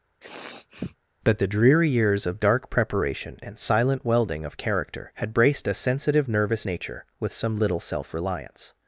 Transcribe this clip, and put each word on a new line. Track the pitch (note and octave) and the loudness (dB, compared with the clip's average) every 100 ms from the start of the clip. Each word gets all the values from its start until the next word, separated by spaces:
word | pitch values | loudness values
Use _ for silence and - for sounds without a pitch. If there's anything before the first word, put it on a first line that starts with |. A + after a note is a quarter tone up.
| _ _ - - - - - - - _ _ _ | _ _ -18 -16 -14 -16 -20 -12 -12 _ _ _
But | - G#2+ | 0 2
the | G2 | 0
dreary | G#2 A#2+ D#3+ E3 | 6 6 6 4
years | A#2+ G#2+ G2+ F2+ | 2 2 2 -2
of | F#2+ | 0
dark | G2+ A#2+ - | 2 2 0
preparation | - A2 G2+ C#2+ - - - | -2 0 0 0 -2 -10 -12
and | - G2+ | -14 -8
silent | - A2+ B2+ C3+ | 0 2 2 0
welding | A#2 A#2 G#2 D#2 | 0 0 0 -4
of | D#2 - | -6 -6
character | - G2 D2 - - | -2 -2 -4 -10 -14
had | - A2 | -10 -2
braced | A2+ A#2+ - - | 4 4 2 -2
a | |
sensitive, | G2 B2+ C3+ - D3 B2+ | 0 0 0 2 0 2
nervous | G#2+ G#2 A2+ | 0 0 -2
nature | - F2 - A#2 - _ | -4 -6 -8 -12 -16 _
with | G#2 | -4
some | - A2+ A2 | -2 -2 0
little | G#2 E2+ | 0 0
self | - D2+ C2+ | -2 -6 -4
reliance. | D#2+ F2+ F2 B1+ - - _ | -4 -4 -4 -10 -16 -18 _